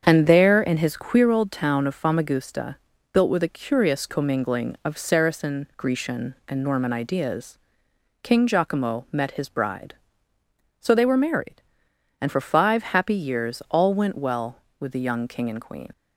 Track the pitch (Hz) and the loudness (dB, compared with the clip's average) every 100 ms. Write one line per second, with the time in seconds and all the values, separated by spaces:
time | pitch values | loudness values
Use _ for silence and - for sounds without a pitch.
0 | - 160 151 170 190 208 - 160 160 - | 6 6 8 6 8 4 2 0 0 -4
1 | - 240 240 226 208 - 151 139 139 - | 0 4 4 2 -2 -2 0 0 -2 -2
2 | 160 160 151 135 - - 123 147 _ _ | 0 0 0 -4 -4 -10 -10 -14 _ _
3 | _ 190 185 175 170 - - 277 185 139 | _ 2 2 2 -2 -6 -2 2 2 0
4 | - - 143 131 131 120 120 - 151 151 | -4 -4 -2 -2 -2 -2 -4 -6 -8 -8
5 | - 165 160 - 147 143 143 - 135 127 | 0 2 2 -2 -6 -6 -10 -6 -4 -4
6 | - 123 127 - - 135 139 135 123 117 | -6 -8 -8 -12 -8 -4 -2 -2 -2 -4
7 | 117 185 135 101 - _ _ _ _ _ | -4 -4 -4 -6 -10 _ _ _ _ _
8 | _ _ - 233 240 202 160 143 120 113 | _ _ 0 2 4 2 0 -2 -2 -4
9 | - 147 139 - 139 - 104 92 - - | -6 -4 -4 -4 -6 -2 -2 -4 -14 -20
10 | _ _ _ _ _ _ _ _ - 226 | _ _ _ _ _ _ _ _ 0 2
11 | 247 262 302 302 - - _ _ _ _ | 4 2 0 -2 -6 -18 _ _ _ _
12 | _ _ 143 139 - 156 202 226 - 185 | _ _ -4 -4 0 2 2 0 0 -2
13 | 185 208 143 123 117 120 - 160 190 196 | 0 -4 -2 -4 -4 -8 -2 2 2 2
14 | 202 - 135 120 117 - _ _ 139 131 | -2 -2 -4 -4 -6 -10 _ _ -8 -4
15 | 127 120 120 - 120 110 - 71 64 - | -4 -4 -6 -6 -6 -8 -12 -16 -16 -20
16 | _ | _